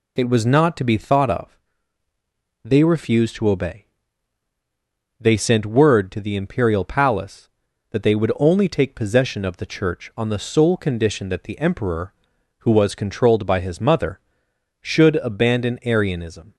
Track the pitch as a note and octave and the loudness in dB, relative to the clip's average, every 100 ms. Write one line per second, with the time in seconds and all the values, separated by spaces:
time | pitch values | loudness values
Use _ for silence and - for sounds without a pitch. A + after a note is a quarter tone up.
0 | _ - B2 B2 A2+ C#3+ E3 - B2 A2 | _ -4 0 0 2 2 2 -2 -2 -2
1 | - C#3 C3 F2 - _ _ _ _ _ | 0 0 0 -4 -8 _ _ _ _ _
2 | _ _ _ _ _ _ A2+ C#3 D#3+ E3 | _ _ _ _ _ _ 0 2 4 0
3 | - A#2 A2+ - G#2+ F#2+ F2+ - _ _ | 0 0 0 0 -2 0 -4 -10 _ _
4 | _ _ _ _ _ _ _ _ _ _ | _ _ _ _ _ _ _ _ _ _
5 | _ _ A2+ A2 - A2+ G#2 A#2 D3+ A2+ | _ _ 0 2 2 0 2 4 6 4
6 | F#2+ G#2+ G2+ G2+ G2 - A#2+ G#2 F2+ - | 0 -8 -6 -6 -6 -2 0 0 -2 0
7 | C#3+ F#2+ F#2+ - _ _ _ _ _ G#2+ | 0 0 -6 -18 _ _ _ _ _ -2
8 | G#2+ G#2+ G#2+ - D3 F#3+ G3 - C3+ - | 0 0 0 2 2 2 0 -2 -4 -4
9 | G#2+ A#2+ C3+ G#2+ F#2+ F2 - - F#2+ E2+ | 0 0 0 -4 -6 -6 -12 -6 -6 -6
10 | - - A2 G#2 - - D#3+ F3+ D#3 A#2 | -12 -8 -6 -6 -2 2 2 0 -4 -2
11 | G#2+ - F#2+ F#2 - - D#3+ F3+ F#2+ E2 | -2 -2 -6 -8 -8 -4 -4 -2 -4 -4
12 | F2+ _ _ _ _ _ - G#2+ G2+ - | -8 _ _ _ _ _ 2 2 2 -2
13 | G#2 - A#2+ A2+ G2 F#2 F#2+ F2 A2+ D#3+ | -8 0 2 2 0 -2 -2 -4 -2 0
14 | E2 F#2+ _ _ _ _ _ _ - - | -2 -10 _ _ _ _ _ _ -4 4
15 | D#3+ D3+ B2 G2+ A#2+ B2 A#2+ A#2+ A#2+ A2+ | 4 4 -4 0 0 2 -2 -6 -2 0
16 | G2+ F2 E2 E2 - | 0 -4 -10 -14 -20